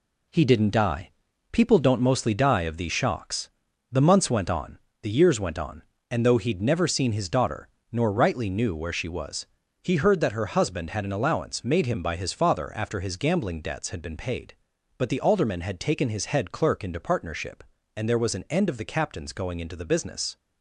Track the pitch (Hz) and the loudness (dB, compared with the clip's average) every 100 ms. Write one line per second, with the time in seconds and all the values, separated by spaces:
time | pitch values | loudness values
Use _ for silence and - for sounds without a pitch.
0 | _ _ _ - 131 117 107 113 101 78 | _ _ _ 2 6 6 6 4 2 -2
1 | - _ _ _ _ - - 202 131 123 | -8 _ _ _ _ 2 6 6 6 4
2 | 123 131 120 104 139 107 82 80 85 - | 4 2 0 2 4 4 0 -4 -4 -2
3 | 123 87 - - - _ _ _ _ 131 | -2 -2 -6 -10 -10 _ _ _ _ 4
4 | 151 196 - 117 90 85 - - _ _ | 6 6 4 0 0 -4 -4 -16 _ _
5 | 107 113 180 113 90 80 71 78 _ _ | -4 4 4 4 -2 -4 -8 -10 _ _
6 | _ 117 120 123 120 95 107 165 165 - | _ 2 4 4 2 0 0 2 0 0
7 | 127 107 92 131 104 67 - _ _ 117 | 0 -2 -2 0 0 -4 -14 _ _ -2
8 | 117 101 165 127 107 95 117 78 82 - | 0 2 2 2 -2 0 -2 -2 -6 -6
9 | 87 82 71 - - _ _ _ - 175 | -6 -8 -8 -10 -14 _ _ _ -2 2
10 | 185 190 147 107 104 - - 90 82 110 | 4 2 0 -2 -2 0 0 -2 -4 -4
11 | 98 98 139 127 60 - 117 170 127 92 | -4 -2 -2 -2 -4 -8 -2 0 0 -2
12 | 85 85 92 - 170 - - - 104 101 | -4 -4 -6 0 0 0 -4 -6 -6 -4
13 | 98 87 143 180 104 80 78 67 - 87 | -6 -2 0 0 -2 -6 -6 -8 -8 -8
14 | 80 80 131 104 - _ _ _ _ _ | -8 -8 -6 -6 -8 _ _ _ _ _
15 | 123 135 160 202 127 87 90 92 - 160 | -2 0 2 2 2 -2 -6 -4 -2 0
16 | 135 104 - 143 104 - 156 104 95 82 | 0 -2 -2 -2 -2 -2 0 0 -4 -8
17 | - 180 85 73 - - - _ _ - | -4 -4 -4 -8 -10 -12 -20 _ _ -6
18 | 110 117 113 101 - 165 202 127 - 156 | -2 0 0 -4 -4 0 0 -2 -6 -4
19 | 151 85 71 - 92 85 82 85 82 170 | -4 -6 -10 -6 -4 -4 -8 -8 -2 -2
20 | - - - - _ _ | -2 -8 -8 -10 _ _